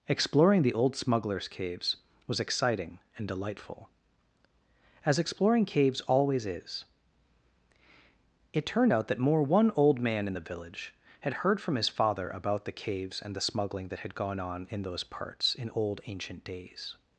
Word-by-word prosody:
Exploring 175 +5 +6
the 125 - +3
old 125 +4 +2
smugglers' 110 -8 -1
caves 90 -2 -3 0.3
was - - -2
exciting - - 0 0.2
and 110 -3 -6
delightful, 100 +2 -8 1.2
as 145 +2 +4
exploring 210 +7 +3
caves 140 -9 +2
always 130 -3 +2
is. 90 -3 -7 1.7
It 155 -1 -1
turned 235 +1 +4
out 110 -1 +2
that - - -1
more 150 +4 +4
one 205 +9 +5
old 145 -2 +6
man 110 -4 0
in 95 - -5
the 85 -3 -9
village 85 -1 -10 0.3
had - - -2
heard 195 +3 +2
from 170 -9 -2
his 110 -1 +3
father 100 -4 0
about 100 +2 -3
the - - -7
caves 95 0 -6
and 105 -1 -9
the 95 - -7
smuggling 100 -3 -2
that - - -8
had - - -9
gone 100 -2 -4
on 90 0 -7
in 105 -4 -6
those 90 -2 -5
parts - - -1
in 115 -4 -8
old 105 -3 -3
ancient 90 -3 -9
days. 90 -1 -11
110 Hz, 165 wpm, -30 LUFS, 95-140 Hz, 1.7 s, Exploring